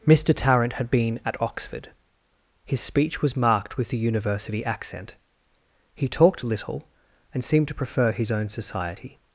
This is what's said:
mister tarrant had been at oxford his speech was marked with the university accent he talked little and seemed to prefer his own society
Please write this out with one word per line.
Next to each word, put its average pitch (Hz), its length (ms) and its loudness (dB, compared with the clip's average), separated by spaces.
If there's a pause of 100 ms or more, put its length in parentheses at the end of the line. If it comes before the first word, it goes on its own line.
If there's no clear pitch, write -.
mister 156 300 6
tarrant 120 400 2
had 120 180 -4
been 117 360 2
at - 160 -4
oxford - 480 -6 (720)
his - 160 -2
speech - 400 0
was 139 160 0
marked 117 420 2
with 123 120 -2
the 120 80 -2
university 107 680 -2
accent - 520 -8 (800)
he 131 120 -2
talked - 380 4
little 117 460 -6 (440)
and 127 80 -2
seemed 156 260 2
to - 60 -8
prefer 123 380 0
his 110 180 -2
own 107 200 0
society - 720 -6 (120)